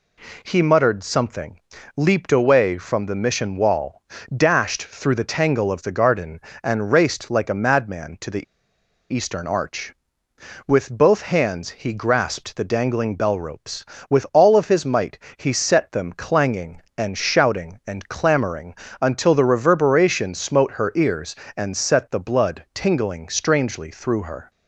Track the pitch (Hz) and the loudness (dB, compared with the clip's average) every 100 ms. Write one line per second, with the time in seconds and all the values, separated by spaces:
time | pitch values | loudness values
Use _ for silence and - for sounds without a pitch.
0 | _ _ - - - 185 156 156 127 101 | _ _ -20 -18 -2 2 4 6 4 0
1 | - 139 117 - 78 92 _ - - - | -2 -2 -2 -6 -12 -16 _ -20 -14 -2
2 | 156 196 - 135 123 135 98 90 - 113 | 0 0 2 2 6 4 4 -2 -4 -4
3 | 101 98 117 - 104 95 107 85 69 - | -2 -2 -2 -2 -6 0 0 0 -4 -12
4 | _ - - 127 156 160 104 - - - | _ -20 -10 0 2 2 -2 -6 -12 -4
5 | 139 117 110 - 160 123 101 92 101 92 | -2 -2 -2 -2 0 0 0 -2 -4 2
6 | 120 107 80 80 - - - 110 104 147 | 2 2 -4 -14 -18 -8 -4 -2 2 2
7 | 160 - - 117 107 98 117 139 107 90 | 2 -2 -2 -2 -2 -2 2 0 0 -12
8 | 78 82 - 101 - _ _ _ _ _ | -12 -12 -8 -8 -8 _ _ _ _ _
9 | _ 127 - 90 85 98 80 - - _ | _ -6 -6 -8 -2 -4 -4 -10 -14 _
10 | _ _ _ _ - - - 139 - 117 | _ _ _ _ -20 -16 2 2 2 4
11 | 156 208 - 175 117 87 87 - 127 110 | 4 4 0 0 0 -4 -10 -10 -8 -4
12 | 113 123 98 - - - 95 117 127 117 | 0 0 0 -6 -12 -10 -4 -2 0 -2
13 | 113 98 107 101 80 - - - - - | -2 -2 -2 -2 -6 -12 -14 -16 -16 -20
14 | - 139 - 151 196 214 170 185 139 123 | 0 0 4 6 8 6 4 0 2 0
15 | 90 - - - 143 123 - 165 - 107 | -2 -8 -20 -6 -4 -2 2 2 2 -6
16 | 87 - - 160 139 104 85 85 _ - | -6 -10 -2 0 2 -2 -8 -16 _ -8
17 | 107 92 - - 131 98 82 95 - 98 | -6 -4 0 4 4 0 -8 -14 -10 -10
18 | - - 165 151 98 82 85 - - - | -10 -2 2 2 0 -6 -12 -18 -20 -2
19 | 131 127 175 143 127 123 135 175 143 139 | -2 2 2 4 4 2 2 2 4 4
20 | 180 - 98 90 - 143 135 - 104 165 | 2 0 -6 -6 0 2 2 -2 -4 0
21 | 147 82 82 - - - 101 92 - 135 | -2 -2 -8 -16 -14 -8 -6 -6 0 0
22 | - 101 92 127 101 85 - - 196 160 | 0 -8 -2 0 0 -4 -16 -4 -2 0
23 | 104 85 82 - - 151 123 - 80 - | -2 -6 -8 -6 0 0 0 -6 -14 -8
24 | - 113 82 67 - _ | -4 -4 -4 -12 -14 _